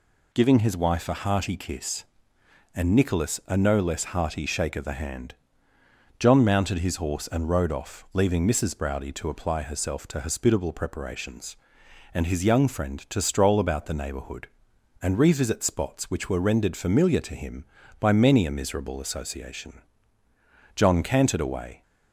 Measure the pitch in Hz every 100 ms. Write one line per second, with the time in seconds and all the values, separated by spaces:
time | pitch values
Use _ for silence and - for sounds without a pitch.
0 | _ _ _ - 120 127 110 90 85 85
1 | - 87 101 101 90 90 - 69 - -
2 | - _ _ _ _ _ _ - 87 110
3 | 139 90 73 - - 95 101 107 87 80
4 | - 92 82 - 73 - 80 78 71 69
5 | 71 64 62 - _ _ _ _ _ _
6 | _ _ 117 135 110 98 95 90 90 -
7 | 78 73 - 85 80 90 85 71 - -
8 | - 95 95 87 90 120 98 - 76 69
9 | 69 - 80 71 85 80 71 76 - 69
10 | - 80 80 - 120 110 87 - 80 -
11 | 67 62 - 60 - - _ _ - -
12 | - 90 85 90 98 120 139 - 69 69
13 | - 104 - - 98 104 87 73 - 76
14 | 69 67 - 57 - _ _ _ _ _
15 | 90 95 160 143 120 - - - 69 -
16 | - 90 - 90 95 113 101 - 90 110
17 | 180 107 - 73 65 64 - _ - -
18 | 107 107 127 135 80 69 67 76 65 67
19 | 65 - 65 65 62 62 - - _ _
20 | _ _ _ _ _ _ _ - 98 87
21 | 80 131 131 87 69 65 60 60 _ _
22 | _